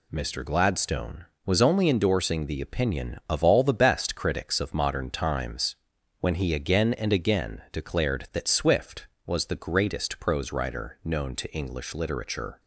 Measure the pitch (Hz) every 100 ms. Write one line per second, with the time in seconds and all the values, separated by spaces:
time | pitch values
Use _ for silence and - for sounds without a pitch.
0 | _ 78 69 67 65 78 95 92 - 65
1 | 57 - - _ - 90 127 190 180 117
2 | 98 95 - 82 73 71 67 - 123 76
3 | 60 53 - 76 82 110 139 113 127 -
4 | - - 90 - - - 69 78 71 67
5 | 65 - 80 71 60 57 - - _ _
6 | _ _ 90 85 90 76 73 92 110 -
7 | 107 98 87 101 58 55 - 82 - 85
8 | 76 67 - - - - - 143 - -
9 | - _ - 85 - 87 - 90 104 73
10 | - - - 73 65 67 64 60 53 -
11 | 82 78 69 60 - 80 67 64 - 76
12 | 78 65 52 - 53 -